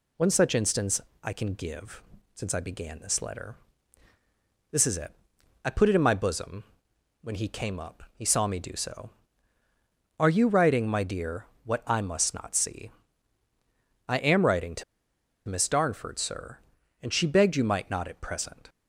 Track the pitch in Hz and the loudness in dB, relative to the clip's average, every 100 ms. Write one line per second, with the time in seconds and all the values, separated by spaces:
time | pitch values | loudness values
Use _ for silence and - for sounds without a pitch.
0 | _ - 175 - 180 123 104 - 101 - | _ 0 2 4 4 4 0 0 -2 -4
1 | - _ 110 101 107 98 82 76 104 - | -6 _ -10 -4 -6 -4 -8 -10 -14 -18
2 | - - _ - 104 92 95 90 82 80 | -20 -20 _ -12 -6 -4 -6 -8 -10 -10
3 | - - - - - - _ _ _ _ | -6 -6 -6 -10 -14 -16 _ _ _ _
4 | - _ _ _ _ _ _ 113 127 87 | -20 _ _ _ _ _ _ 0 0 0
5 | 73 _ _ _ _ _ 131 - 208 190 | -8 _ _ _ _ _ -6 4 4 6
6 | 135 101 98 82 - 101 - _ _ _ | 4 4 0 -2 -8 -14 -16 _ _ _
7 | _ _ 113 101 107 - 110 92 80 - | _ _ -10 -6 -6 -4 -6 -6 -10 -16
8 | - _ 110 120 104 92 90 - - - | -20 _ -2 0 0 -4 -8 -10 -10 -10
9 | - _ _ _ _ _ _ _ _ _ | -18 _ _ _ _ _ _ _ _ _
10 | _ - 156 175 233 196 170 131 110 104 | _ 2 2 4 4 6 6 4 2 0
11 | 92 92 82 87 - _ 113 113 - 113 | -2 -4 -4 -8 -12 _ -4 -4 0 0
12 | 98 80 - - - - - - - _ | 0 -2 -4 -4 -4 -2 -2 -6 -16 _
13 | _ _ _ _ _ _ _ _ _ _ | _ _ _ _ _ _ _ _ _ _
14 | - 123 139 196 156 90 85 82 - _ | -4 0 4 6 6 4 -2 -10 -14 _
15 | _ _ _ _ - 92 - 143 156 101 | _ _ _ _ -8 -4 0 2 0 -4
16 | - - - - - - _ _ _ _ | -10 -8 -6 -6 -12 -18 _ _ _ _
17 | 123 - 165 190 202 151 113 98 - 95 | -4 0 4 6 6 4 2 2 0 -4
18 | 87 - - 82 - - - _ | -4 -10 -8 -6 -8 -12 -20 _